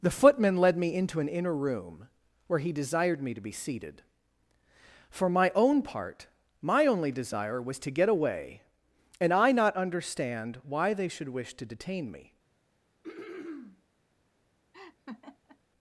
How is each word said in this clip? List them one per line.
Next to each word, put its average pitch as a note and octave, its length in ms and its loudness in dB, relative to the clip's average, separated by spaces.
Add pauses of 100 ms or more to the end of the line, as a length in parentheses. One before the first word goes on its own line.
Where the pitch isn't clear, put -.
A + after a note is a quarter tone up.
The F3+ 80 2
footman A3 500 6
led F3+ 200 6
me F3 180 -2
into F3+ 240 -2
an D3 80 0
inner F3 280 -2
room, G#2+ 520 -4 (400)
where E3+ 120 0
he D#3+ 120 -2
desired D#3 500 0
me B2+ 120 -4
to A#2 80 -10
be G#2 100 -8
seated. G2 500 -8 (1080)
For F#3 200 0
my F3+ 260 4
own C4 260 6
part, - 460 -10 (340)
my A3+ 240 2
only F3+ 260 2
desire A#2+ 500 -4
was C3 180 -8
to D3 120 -8
get E3 160 2
away, B2+ 540 -2 (580)
and F3 140 4
I A3 180 4
not A3+ 240 2
understand C3 880 -4
why D#3 300 -2
they G3 140 -2
should D#3 220 -8
wish B2 260 -8
to B2+ 100 -12
detain C3+ 460 -10
me. D2 220 -20 (3500)